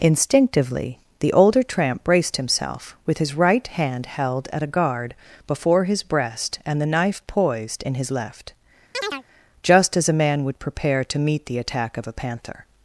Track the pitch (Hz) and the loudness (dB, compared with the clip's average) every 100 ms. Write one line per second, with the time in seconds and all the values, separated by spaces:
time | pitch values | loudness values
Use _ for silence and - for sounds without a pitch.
0 | 165 156 - 269 254 151 123 123 - 127 | 4 2 4 4 4 2 0 -4 -8 -12
1 | _ _ 147 - 196 254 254 - 139 123 | _ _ 2 6 6 6 0 -2 -2 -2
2 | - 175 160 - 127 - 67 120 - - | 2 2 2 -4 -2 -2 -4 -8 -14 -8
3 | - 156 151 143 175 240 - - 143 123 | -4 -2 -2 2 2 2 -2 -4 -2 -4
4 | 127 - 131 131 - 151 147 175 160 120 | -8 -4 -2 -2 -4 -6 -4 -2 -2 -2
5 | 120 - - - - 143 165 175 185 202 | -8 -12 -20 -20 -8 -2 2 2 2 -2
6 | - 151 120 113 - - - 147 147 160 | 0 -2 -2 -6 -8 -8 -4 -2 0 2
7 | 190 196 - - 175 113 110 - - 131 | 0 -2 -4 0 0 0 -6 -6 -4 -4
8 | 123 131 107 - - _ _ _ _ 523 | -2 -4 -6 -12 -20 _ _ _ _ -8
9 | 427 277 - _ _ _ - 180 185 180 | -6 -6 -12 _ _ _ 6 6 6 0
10 | 165 156 151 143 135 - 135 - 151 135 | 0 2 2 0 -4 -6 -10 -4 -2 -2
11 | 127 143 147 151 - 120 120 131 113 - | -2 -2 0 -2 -4 -6 -4 -4 -4 -6
12 | 110 - 127 117 - - - _ | -10 -8 -8 -8 -12 -16 -20 _